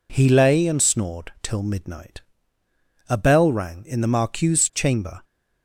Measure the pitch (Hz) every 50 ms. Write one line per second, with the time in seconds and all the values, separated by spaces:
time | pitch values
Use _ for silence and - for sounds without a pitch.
0 | _ _ - 131 135 131 127 131 131 131 143 160 170 170 156 143 - - - 120
1 | 101 87 85 85 82 - - _ - - 117 101 101 104 101 92 - - 82 78
2 | - - _ - _ _ _ _ _ _ _ _ _ _ _ _ _ _ _ _
3 | _ - 120 110 - 139 143 160 170 165 123 107 92 85 82 87 110 - 127 120
4 | 117 113 120 117 113 - - - 165 165 165 151 - - _ - - 143 127 113
5 | 95 - - - _ _ _ _ _ _ _ _